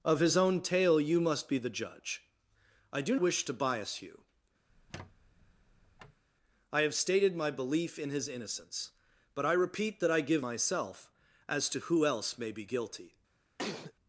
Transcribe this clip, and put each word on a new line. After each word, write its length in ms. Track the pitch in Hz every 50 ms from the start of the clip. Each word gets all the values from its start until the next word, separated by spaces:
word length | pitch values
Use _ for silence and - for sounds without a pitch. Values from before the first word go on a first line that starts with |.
| _
"Of 160 | 156 160 143
his 160 | 170 165 151
own 260 | 180 185 185 190 175
tale 380 | 180 - 180 180 185 180 160 156
you 220 | 147 147 170 170
must 260 | 170 165 147 135 -
be 100 | - 143
the 120 | 127 117 120
judge. 540 | 101 - 113 87 - - _ - - - _ _ _ _ _ _ _ _ _ _ _ _ _ _
I 100 | - 143
do 140 | 139 175 254 269
wish 260 | 180 175 - - -
to 80 | - 131
bias 480 | 104 139 131 123 113 101 - - -
you. 220 | 95 82 80 - _ _ _ _ _ _ _ _ _ _ _ - _ _ - - - - - _ _ _ _ - - _ _ _ _ _ _ _ _ _ _ - - - _ _ _ _ _ _ _ _ _ _ _ _
I 100 | - 151
have 120 | 151 151 147
stated 420 | - - - 185 196 196 190 175
my 140 | 170 151 151
belief 480 | 139 135 131 127 151 165 170 160 -
in 120 | - 151 139
his 180 | 139 143 -
innocence, 640 | 143 127 123 113 98 - - 82 _ - - - - _ _ _ _ _ _ _ _ _
but 120 | 139 143
I 80 | 151 170
repeat 460 | 180 185 180 - - 214 220 208 _
that 120 | 180 165
I 100 | 160 160
give 240 | 147 123 165 151
myself 720 | 127 120 120 113 - - 185 170 123 98 92 - - _ _ _ _ _ _ _ _
as 220 | - 143 143 135 -
to 120 | - 135
who 240 | - - 170 165 151
else 320 | 147 131 110 104 - -
may 140 | - 120 110
be 140 | 104 113 104
guilty. 520 | 95 120 123 113 - - - 90 85 _ _ _ _ _ _ _ _ _ - - 220 165 - - - _ _ _